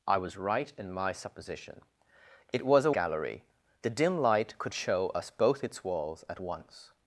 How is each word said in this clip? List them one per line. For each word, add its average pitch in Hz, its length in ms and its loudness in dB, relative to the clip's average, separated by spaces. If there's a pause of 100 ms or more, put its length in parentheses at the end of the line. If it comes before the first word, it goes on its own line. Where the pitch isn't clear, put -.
I 98 100 4
was 90 200 -4
right 107 400 -2
in 98 140 -10
my 95 200 -2
supposition. - 680 -12 (720)
It 127 120 -2
was 135 200 8
a 156 60 4
gallery. 80 520 -2 (380)
The 117 80 -2
dim 160 300 0
light 110 380 4
could - 160 -6
show 92 420 0
us 85 160 -4
both 135 320 4
its - 200 -8
walls 80 460 -4
at 90 120 -10
once. - 540 -10 (140)